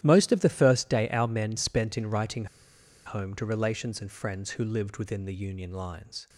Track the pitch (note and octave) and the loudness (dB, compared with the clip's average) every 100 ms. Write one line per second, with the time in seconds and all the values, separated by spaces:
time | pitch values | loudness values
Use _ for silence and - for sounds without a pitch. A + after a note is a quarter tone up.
0 | D3 F3+ - G#3 E3 - C3+ B2 - A#2+ | 8 6 6 4 4 6 6 6 2 0
1 | A2 A#2+ A#2 A2+ G#2+ A2 - B2+ A2+ A#2 | 2 0 0 0 -2 -2 -2 0 0 -4
2 | A2 G#2+ A2 A#2+ G#2 _ - _ _ - | -2 -2 -2 -6 -10 _ -20 _ _ -20
3 | - G#2 F#2+ G2 A2 A2 A2 A2+ B2 G#2+ | -10 -8 -6 -6 -4 0 0 -2 -6 -8
4 | G2+ - G#2+ F#2+ G2 - A2 A2 G2+ - | -10 -8 -6 -6 -8 -4 -2 -2 -4 -6
5 | G#2+ G2+ F#2+ F#2+ G2 F#2+ F2+ F#2+ F#2 E2 | -6 -6 -6 -6 -6 -6 -8 -8 -8 -10
6 | G#2+ - - | -12 -16 -16